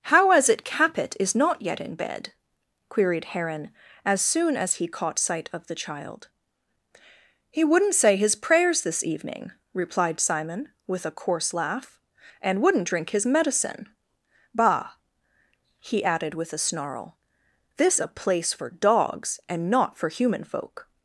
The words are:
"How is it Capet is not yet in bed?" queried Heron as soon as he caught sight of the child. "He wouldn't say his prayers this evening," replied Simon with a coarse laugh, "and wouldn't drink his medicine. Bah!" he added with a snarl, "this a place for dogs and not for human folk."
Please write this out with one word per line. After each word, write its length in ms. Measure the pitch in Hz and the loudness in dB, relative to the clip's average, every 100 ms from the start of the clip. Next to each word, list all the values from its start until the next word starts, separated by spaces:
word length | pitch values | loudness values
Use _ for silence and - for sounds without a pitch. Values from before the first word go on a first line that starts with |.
"How 280 | - 330 392 | 6 6 8
is 180 | 269 262 | 6 6
it 160 | 165 | 2
Capet 500 | - - 320 254 - - | 0 2 2 2 -6 -2
is 160 | 190 | -2
not 260 | 220 - - | 2 2 0
yet 180 | 180 165 | -4 -6
in 160 | 147 | -8
bed?" 380 | - - - - _ _ _ _ _ _ | -8 -8 -8 -12 _ _ _ _ _ _
queried 360 | - 185 170 | 0 2 0
Heron 460 | - 180 165 156 147 _ - - | -4 -6 -6 -6 -10 _ -20 -6
as 180 | - 196 | 0 2
soon 360 | - 320 330 269 | 2 2 2 0
as 180 | 185 | -2
he 120 | - 170 | -2 -4
caught 320 | - 165 - | -4 -4 -2
sight 300 | - 165 - | -2 -2 -6
of 140 | 170 - | -12 -10
the 80 | |
child. 540 | 165 - 147 - - - _ _ _ _ _ _ - - - _ _ _ | -10 -8 -10 -10 -14 -20 _ _ _ _ _ _ -20 -20 -20 _ _ _
"He 140 | - | -2
wouldn't 320 | 311 339 403 | 2 4 4
say 220 | - 220 196 | 4 4 4
his 180 | 214 | 2
prayers 460 | - - 330 349 330 | 0 2 4 4 0
this 220 | 170 160 | -2 -4
evening," 480 | 165 156 - - - _ _ | -4 -6 -8 -12 -14 _ _
replied 460 | 185 170 - 170 160 | -8 -4 0 0 0
Simon 520 | - 156 160 175 294 _ - | -2 -2 -4 -8 -12 _ -8
with 180 | 185 | -6
a 60 | 160 | -6
coarse 420 | - - 170 - | -6 -4 -2 -2
laugh, 480 | 175 156 226 - _ _ _ - _ | -4 -4 -6 -10 _ _ _ -20 _
"and 200 | 196 190 | -4 2
wouldn't 260 | 330 330 175 | 4 2 0
drink 240 | 175 160 | -4 -2
his 140 | 208 | -2
medicine. 640 | 240 294 311 - - - - _ _ _ _ _ _ | 0 2 2 0 -4 -8 -18 _ _ _ _ _ _
Bah!" 380 | 226 226 156 - _ _ _ _ _ _ _ _ _ | 2 2 2 -4 _ _ _ _ _ _ _ _ _
he 240 | - - | -4 -2
added 300 | 185 165 156 | 0 -2 -4
with 180 | 160 165 | -6 -8
a 60 | 156 | -4
snarl, 600 | - 165 143 123 - _ _ _ _ _ _ - | -4 -4 -8 -10 -12 _ _ _ _ _ _ 0
"this 220 | 349 - | 2 2
a 80 | - | -4
place 440 | - 196 175 165 | -4 0 0 -2
for 180 | - 123 | -6 -10
dogs 680 | 175 202 226 139 - - - - | 2 4 6 2 -2 -8 -10 -6
and 220 | 175 170 | -4 0
not 280 | 247 202 - | 2 0 -2
for 100 | 160 | -6
human 360 | - 247 185 | 0 0 0
folk." 440 | - - - - - _ | -4 -8 -8 -16 -20 _